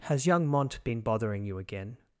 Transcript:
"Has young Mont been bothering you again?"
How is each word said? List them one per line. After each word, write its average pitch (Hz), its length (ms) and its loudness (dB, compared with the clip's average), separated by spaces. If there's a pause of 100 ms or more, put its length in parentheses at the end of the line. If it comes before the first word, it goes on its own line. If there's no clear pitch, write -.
"Has 139 240 0
young 175 220 4
Mont 143 360 0
been 117 180 -2
bothering 107 440 0
you 95 120 -6
again?" 98 400 -8 (240)